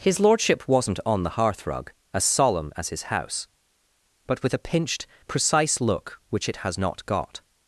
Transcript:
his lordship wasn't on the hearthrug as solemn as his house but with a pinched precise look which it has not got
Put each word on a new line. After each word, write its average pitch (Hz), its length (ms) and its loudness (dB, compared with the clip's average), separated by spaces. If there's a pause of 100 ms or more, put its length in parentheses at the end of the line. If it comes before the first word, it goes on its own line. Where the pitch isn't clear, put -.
his 190 180 2
lordship 208 480 4
wasn't 123 380 2
on 107 160 2
the 85 80 0
hearthrug 87 600 -2 (260)
as 98 80 0
solemn 87 540 2
as - 140 -8
his 80 200 -8
house - 380 -4 (760)
but - 180 -4
with 127 100 2
a 120 40 -4
pinched - 480 -2 (200)
precise 156 540 0
look - 480 -2
which - 200 -2
it - 140 -6
has 92 160 -4
not 95 260 -2
got - 360 -4 (280)